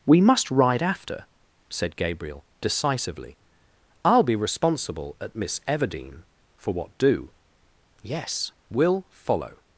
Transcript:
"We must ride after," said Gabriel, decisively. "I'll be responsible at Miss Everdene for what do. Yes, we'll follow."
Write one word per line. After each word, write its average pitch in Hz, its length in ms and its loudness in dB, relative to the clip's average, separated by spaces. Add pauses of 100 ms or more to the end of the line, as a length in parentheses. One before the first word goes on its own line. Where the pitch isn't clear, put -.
"We 160 160 8
must 240 300 4
ride 127 320 4
after," - 420 -6 (440)
said - 260 -6
Gabriel, 82 480 -6 (180)
decisively. 92 760 -4 (640)
"I'll 220 200 4
be 120 120 2
responsible 104 880 -2
at 107 140 -10
Miss 104 320 -6
Everdene 87 560 -6 (320)
for - 180 -6
what 85 240 -8
do. 92 340 0 (680)
Yes, - 500 -6 (180)
we'll 180 420 0
follow." - 480 -4 (200)